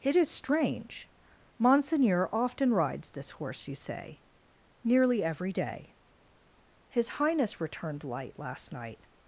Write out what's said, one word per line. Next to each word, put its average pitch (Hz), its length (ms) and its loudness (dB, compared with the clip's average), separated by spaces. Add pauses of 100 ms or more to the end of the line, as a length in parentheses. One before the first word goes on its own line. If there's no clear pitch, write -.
"It 277 140 0
is 349 140 6
strange. - 800 -2 (500)
Monseigneur 247 720 4
often 247 420 0
rides 143 380 0
this - 200 -10
horse, - 360 -8
you 139 80 -8
say?" - 480 -10 (640)
"Nearly 247 400 4
every 165 280 -2
day." - 440 -4 (960)
"His 233 200 0
highness 302 500 0
returned 151 440 -6
light 131 360 -6
last 131 320 -8
night?" 117 300 -10 (260)